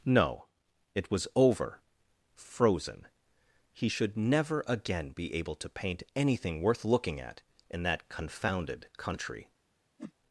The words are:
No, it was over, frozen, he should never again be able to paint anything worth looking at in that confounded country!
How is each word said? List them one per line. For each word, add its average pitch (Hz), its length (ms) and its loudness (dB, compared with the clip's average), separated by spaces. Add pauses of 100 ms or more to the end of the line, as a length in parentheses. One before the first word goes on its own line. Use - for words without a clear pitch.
No, 90 440 4 (480)
it 98 160 -2
was 95 240 0
over, 117 460 4 (520)
frozen, 85 760 0 (640)
he 117 160 -2
should 107 260 -2
never 147 500 0
again 90 460 -2
be 85 220 -6
able 82 220 -2
to - 140 -12
paint 90 340 -6 (120)
anything 117 460 0
worth 110 240 2
looking 107 340 2
at 60 220 -14 (280)
in 87 140 -6
that 85 260 -2
confounded 82 800 -4 (100)
country! - 520 -8 (800)